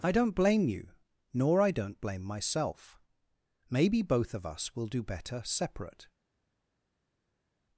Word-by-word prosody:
I 175 - +4
don't 230 +3 +4
blame 195 0 +4
you, 95 - -5 0.4
nor 150 +10 +4
I 205 - +6
don't 105 - -4
blame 95 -4 -6
myself. 105 0 -3 0.7
Maybe 180 - +4
both 125 - +1
of 95 -7 -7
us 80 +1 -6
will 115 -1 -4
do 120 +2 -3
better 105 +5 -8
separate. - - -4
125 Hz, 130 wpm, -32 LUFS, -, 0.7 s, I